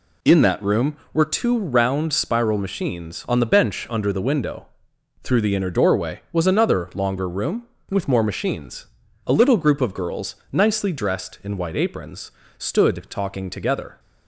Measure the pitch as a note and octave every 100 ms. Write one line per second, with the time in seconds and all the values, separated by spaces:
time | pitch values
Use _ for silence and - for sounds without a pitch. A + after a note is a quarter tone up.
0 | _ _ C#3 E3+ G#2 F2 G2 G#2+ C#3 D3
1 | - D#3 D#3 - A#3+ A#3+ F#3 A#2+ A#2+ C#3+
2 | D#3+ - - A#2 A2+ G#2+ F#2+ - F3 F2
3 | E2 - - B2 A2+ G3+ B2 - - A2+
4 | G2+ F#2+ A2 D3+ F2 - - _ _ _
5 | _ _ - B2+ G#2 G2 F#2 G2+ E3+ A2+
6 | E2 E2+ _ E3 E3+ G3 A3 G2 E2+ G2+
7 | G2 F#2 F#2 F2+ A#2+ A3+ - _ _ B2+
8 | - A#2+ G#2+ - G3 F#2+ C2 - - _
9 | _ _ - C#3+ B3 G#3+ D3+ C#3+ A#2+ G2
10 | F2 F2 G2+ - _ D3+ A3 G#3+ G3+ D3
11 | G2+ F#2 - - G2+ G2 F2 F2+ F3+ -
12 | D#2 D#2+ - _ _ _ - - D#3+ F2+
13 | - - G2 G2 F#2+ F#2+ G#2 C3+ - -
14 | _ _